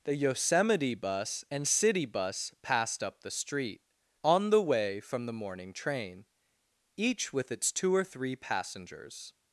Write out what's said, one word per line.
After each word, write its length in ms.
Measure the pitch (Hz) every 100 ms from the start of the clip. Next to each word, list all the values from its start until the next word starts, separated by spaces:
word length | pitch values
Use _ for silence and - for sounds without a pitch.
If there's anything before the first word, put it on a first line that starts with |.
The 120 | -
Yosemite 800 | 143 139 127 - 170 220 202 135
'bus 500 | 113 98 98 107 - -
and 160 | 143 143
City 380 | - 214 185
'bus 500 | 131 101 95 - - _
passed 400 | - 123 113 -
up 180 | 98 _
the 100 | 101
street, 520 | - - 143 123 - _ _ _ _
on 280 | 151 180 208
the 120 | 214
way 380 | 175 120 104 98
from 260 | - 123 120
the 60 |
morning 400 | 113 101 92 92
train, 520 | - 151 139 98 90 - _ _ _ _ _ _ -
each 360 | 233 240 -
with 180 | 135 -
its 220 | 113 -
two 220 | - 190
or 100 | 190
three 320 | 185 131 131 131
passengers. 960 | - 101 - 98 87 78 - - - _ _